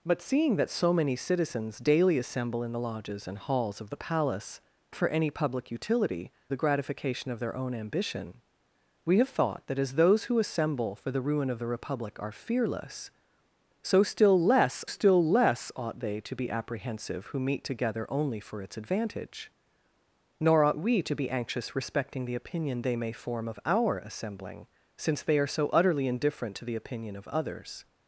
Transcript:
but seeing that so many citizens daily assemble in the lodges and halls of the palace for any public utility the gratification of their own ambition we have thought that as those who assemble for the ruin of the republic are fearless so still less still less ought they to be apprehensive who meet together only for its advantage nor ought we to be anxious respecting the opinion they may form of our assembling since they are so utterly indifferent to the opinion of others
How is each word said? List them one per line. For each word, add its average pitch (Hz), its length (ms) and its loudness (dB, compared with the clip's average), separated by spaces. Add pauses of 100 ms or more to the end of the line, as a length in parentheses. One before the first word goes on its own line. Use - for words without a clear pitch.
but 170 180 0
seeing 285 340 2
that 143 140 2
so 175 240 2
many 147 220 2
citizens 123 640 -2
daily 156 400 4
assemble 120 460 -2
in 117 80 -4
the 120 80 -2
lodges 110 480 -6
and 98 100 -6
halls 117 420 -2
of 107 120 -10
the 143 60 -6
palace 143 600 -2 (360)
for - 140 0
any 160 200 2
public 131 400 -2
utility 120 640 -2 (200)
the 135 80 -2
gratification 139 720 -2
of 117 100 -6
their 117 160 -4
own 127 180 -4
ambition 107 680 -6 (640)
we 180 120 4
have 254 120 2
thought - 360 0
that 131 120 -2
as 135 160 -2
those 180 300 6
who 240 140 0
assemble 147 560 0
for - 160 -6
the 131 120 0
ruin 143 260 0
of 123 100 -2
the 117 80 -4
republic 120 540 -6
are 107 120 -6
fearless - 800 -4 (720)
so 190 200 6
still 202 360 6
less 175 460 4
still 185 380 4
less 165 540 2
ought 120 240 -6
they 107 200 -2
to - 140 -8
be 127 160 -4
apprehensive 110 760 -6
who 143 120 -6
meet 131 240 -2
together 113 480 -2
only 135 300 -2
for 107 200 -10
its - 160 -10
advantage 180 760 -6 (880)
nor 160 240 6
ought 147 120 4
we 202 240 2
to - 140 -2
be 131 160 -2
anxious 123 460 -4
respecting 131 480 -2
the 123 100 -4
opinion 131 480 -4
they 120 140 0
may 113 160 -2
form 117 340 -4
of 113 180 -8
our 175 340 2
assembling 95 680 -10 (300)
since - 260 -2
they 151 160 2
are 143 80 2
so 151 220 0
utterly 151 400 4
indifferent 123 480 -2
to - 80 -12
the 117 100 -4
opinion 113 400 -8
of 98 140 -12
others 110 560 -6 (240)